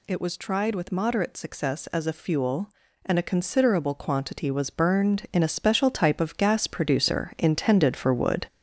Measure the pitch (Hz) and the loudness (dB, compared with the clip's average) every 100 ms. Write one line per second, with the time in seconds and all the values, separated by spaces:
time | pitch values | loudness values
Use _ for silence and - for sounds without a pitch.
0 | - 185 175 - - 190 214 208 175 180 | -6 -4 -4 -8 -4 -2 -2 -4 -4 -2
1 | 220 240 180 - - - 139 143 - 170 | 0 -2 -4 -6 -14 -6 -4 -4 -4 -4
2 | 160 156 - 151 127 139 208 _ _ _ | -2 -6 -2 0 0 -2 -6 _ _ _
3 | - 175 - 180 - 262 262 190 143 143 | 0 0 2 -2 0 2 4 2 0 -4
4 | - 135 139 - 139 135 139 - 170 190 | -2 -2 -2 -6 -4 -2 -4 0 2 2
5 | 202 202 - 180 160 - 214 220 262 - | 2 0 0 0 0 2 0 2 0 2
6 | 156 147 160 - 202 220 - - 156 127 | 2 2 -2 0 0 0 -2 -2 0 2
7 | - - - - 160 151 - 208 143 - | 2 -2 -4 0 2 2 4 4 4 2
8 | - 123 - - - _ | 0 2 0 0 -4 _